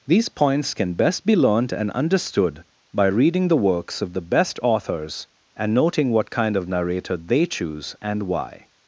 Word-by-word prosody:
These 210 - +4
points 145 0 +1
can 90 -2 -3
best 180 - +1
be 220 +1 +5
learned 120 - +3
and 105 -1 -3
understood 125 - 0 0.3
by 100 - +3
reading 155 - +3
the 165 -2 +4
works 95 -7 -1
of 90 - -4
the 95 - -4
best 85 - +1
authors 95 -10 -2 0.3
and 110 +1 -2
noting 150 +1 +2
what 110 -2 +1
kind 110 -3 -1
of 95 -3 -2
narrator 90 0 -2
they 120 - +1
choose 80 - -6
and 105 0 -4
why. 90 -3 -5
105 Hz, 175 wpm, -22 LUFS, 90-150 Hz, 0.3 s, be